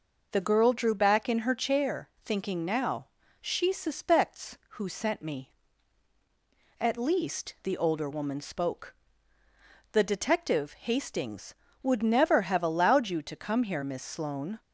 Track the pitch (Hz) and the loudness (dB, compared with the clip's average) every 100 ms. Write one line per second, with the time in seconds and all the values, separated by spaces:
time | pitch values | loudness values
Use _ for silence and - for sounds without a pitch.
0 | _ _ _ 202 180 214 233 240 226 208 | _ _ _ -4 2 4 4 4 0 4
1 | 202 214 - 233 226 247 - 277 277 147 | 4 4 2 0 0 -2 0 0 0 -4
2 | 143 _ - 208 196 175 165 233 226 120 | -8 _ -4 -4 -2 -4 -2 -2 -2 -4
3 | - _ _ _ - - 359 381 320 - | -8 _ _ _ -8 0 0 0 -6 -6
4 | - 320 185 - - - _ - 196 - | 2 2 2 -6 -18 -18 _ -8 -8 -4
5 | 214 208 - 135 135 _ _ _ _ _ | -4 -4 -6 -8 -10 _ _ _ _ _
6 | _ _ _ _ _ _ _ _ 240 233 | _ _ _ _ _ _ _ _ -4 -2
7 | 254 370 147 - - - 190 180 165 156 | 0 0 -2 -6 -12 -8 -6 0 0 0
8 | 147 151 147 139 - - 175 - - _ | -4 -4 -4 -6 -8 -2 -2 -2 -14 _
9 | _ _ _ _ _ _ - - _ 220 | _ _ _ _ _ _ -20 -20 _ 0
10 | 196 202 - 339 - 170 147 - - 240 | 2 -2 0 0 2 0 0 -8 -4 -2
11 | - - 123 101 - - _ _ 262 247 | -2 -6 -6 -10 -14 -20 _ _ -2 2
12 | 220 233 320 294 175 185 170 165 180 277 | 4 4 6 4 2 0 2 4 4 4
13 | 208 170 - 156 - 226 220 160 139 131 | 2 -4 -6 -10 -2 -2 0 -2 -4 -6
14 | - - 151 143 151 220 _ | -8 -6 -4 -4 -6 -8 _